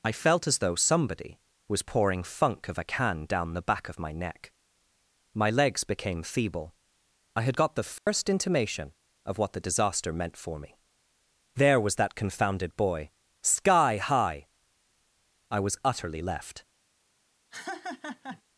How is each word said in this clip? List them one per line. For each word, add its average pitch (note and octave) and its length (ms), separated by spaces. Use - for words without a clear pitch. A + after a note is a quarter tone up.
I A2+ 80
felt E3 360
as C#3+ 100
though F2 180
somebody C3 640
was G2+ 160
pouring G2 400
funk - 440
of F2+ 120
a E2 40
can F2 420
down E2+ 280
the F2 80
back - 260
of - 120
my D#2+ 120
neck. E2+ 400
My G#2+ 180
legs B2+ 320
became F2+ 400
feeble. F2 500
I A2+ 80
had B2 140
got D#3 200
the A2 80
first - 460
intimation D3+ 640
of F#2+ 120
what G2+ 160
the F#2 80
disaster F#2+ 520
meant E2+ 240
for D#2+ 200
me. D2 200
There C3+ 260
was G#2 160
that G#2 180
confounded F#2+ 640
boy, E2+ 320
sky D#3 540
high! F#2+ 500
I G#2 80
was G2+ 240
utterly E2 380
left. - 480